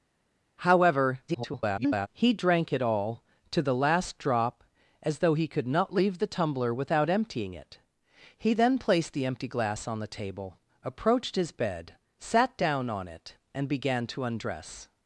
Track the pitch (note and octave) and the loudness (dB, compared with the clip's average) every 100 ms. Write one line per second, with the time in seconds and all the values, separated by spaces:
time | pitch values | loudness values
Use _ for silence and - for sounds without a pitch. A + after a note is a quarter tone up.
0 | _ _ _ _ _ - F3 F3+ F3 C#3 | _ _ _ _ _ -2 4 6 6 6
1 | C3 B2+ - D#3+ - C#3 G#2+ G2 C#4 - | 0 0 -6 -6 -6 -4 -2 0 0 0
2 | G2 - A#3+ G#3 F3+ E3+ D#3+ C3 A#2+ G#2+ | -4 2 2 4 4 4 2 0 2 0
3 | G#2 A#2 _ _ _ - C#3 B2+ C#3+ E3+ | -2 -6 _ _ _ -2 0 2 2 2
4 | - - C#3+ A#2+ A#2 _ _ _ _ _ | -2 -6 0 2 0 _ _ _ _ _
5 | D#3 D3 E3+ D3+ D#3+ D#3 B2 D#3 F#3+ F#3+ | -6 0 2 2 0 -2 0 0 0 0
6 | G3 F3+ G#3+ - D#3 C3 A#2+ A#2+ C#3+ D#3 | 0 0 -4 0 -2 0 -2 -2 0 2
7 | D3+ G3 A3 B2 G2 E2+ - - _ _ | 2 0 0 -4 -6 -8 -16 -20 _ _
8 | _ _ - _ A3 A3+ A#3+ C4 - F3 | _ _ -20 _ 0 4 4 2 2 2
9 | D#3+ D3 C3 B2+ B2 B2 G#2+ G#2 - A2 | 2 -4 -4 -4 -4 -2 -2 -2 -6 -6
10 | G#2+ - G2+ G2 F#2+ - _ _ C3 - | -8 -8 -8 -8 -12 -14 _ _ -12 -2
11 | A3 B3 - G3 E3+ - A2+ E2+ F2 - | 0 0 0 -4 -4 -4 -4 -4 -12 -20
12 | _ _ - A3+ B3+ - F3 C#3 B2 G2+ | _ _ 0 0 0 0 -2 0 -2 -6
13 | F2+ E2 - - _ C3+ C#3 C#3 C3+ B2 | -8 -14 -20 -20 _ -6 -4 -2 -2 -2
14 | A#2 - B2 A2+ A2 E2 - - - _ | -4 -4 -4 -4 -6 -8 -12 -18 -20 _